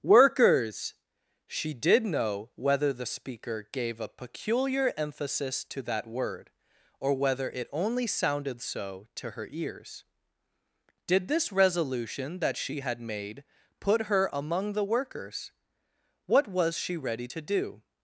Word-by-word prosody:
"Workers!" 235 Hz, -, +7 dB, 0.5 s
She 155 Hz, -, -3 dB
did 160 Hz, -, +5 dB
know 110 Hz, -, -1 dB
whether 140 Hz, +1 st, +2 dB
the 125 Hz, -1 st, -6 dB
speaker 115 Hz, -3 st, -6 dB
gave 115 Hz, -3 st, -3 dB
a -, -, -4 dB
peculiar 255 Hz, -, 0 dB
emphasis 145 Hz, -3 st, -2 dB
to 135 Hz, -, -7 dB
that 110 Hz, 0 st, -3 dB
word, 120 Hz, +3 st, -5 dB, 0.5 s
or 140 Hz, +1 st, +2 dB
whether 135 Hz, -1 st, +1 dB
it 125 Hz, -1 st, -5 dB
only 230 Hz, +10 st, 0 dB
sounded 140 Hz, -, 0 dB
so 100 Hz, -4 st, -6 dB
to -, -, -6 dB
her -, -, -8 dB
ears. -, -, -7 dB, 1.0 s
Did 185 Hz, +1 st, +3 dB
this 320 Hz, -6 st, +1 dB
resolution 165 Hz, -, +1 dB
that -, -, +1 dB
she 140 Hz, +2 st, -3 dB
had 120 Hz, -4 st, -3 dB
made 110 Hz, +2 st, -7 dB, 0.4 s
put 220 Hz, +3 st, +3 dB
her 195 Hz, -3 st, +3 dB
among 170 Hz, +9 st, -2 dB
the 210 Hz, 0 st, +1 dB
workers? 240 Hz, +6 st, -3 dB, 0.7 s
What 280 Hz, -3 st, +5 dB
was 175 Hz, -3 st, +1 dB
she 180 Hz, -, -2 dB
ready 120 Hz, -5 st, -4 dB
to 160 Hz, +6 st, -7 dB
do? 200 Hz, +7 st, -2 dB
140 Hz, 135 wpm, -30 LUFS, 125-190 Hz, 1.0 s, Workers